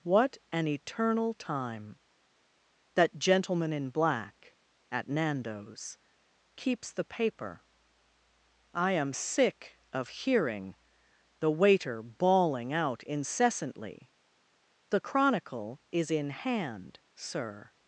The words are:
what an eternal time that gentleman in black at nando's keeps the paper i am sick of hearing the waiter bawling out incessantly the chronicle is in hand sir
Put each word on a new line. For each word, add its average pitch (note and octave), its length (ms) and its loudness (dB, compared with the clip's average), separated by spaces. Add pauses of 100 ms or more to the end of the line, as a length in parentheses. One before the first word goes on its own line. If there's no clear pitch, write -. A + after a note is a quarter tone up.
what G#3 360 4 (120)
an E3 140 0
eternal A3+ 680 0
time A#2 600 -6 (960)
that E3 240 4
gentleman F3+ 520 2
in C#3 200 -4
black B2+ 640 -2 (360)
at B2 160 -2
nando's A#2 920 -4 (560)
keeps - 360 -4
the F3 120 -6
paper C#3+ 580 -6 (1120)
i F3+ 200 2
am C#3 200 0
sick - 640 0 (160)
of - 320 -6
hearing A2+ 520 0 (680)
the D#3 100 4
waiter D#3+ 500 4
bawling C#3 680 2
out D3+ 320 -2
incessantly D3 1080 -2 (760)
the G3+ 120 2
chronicle D3+ 800 0 (100)
is E3+ 180 0
in D3 200 0
hand C#3 720 -6 (120)
sir G#2+ 600 -10 (140)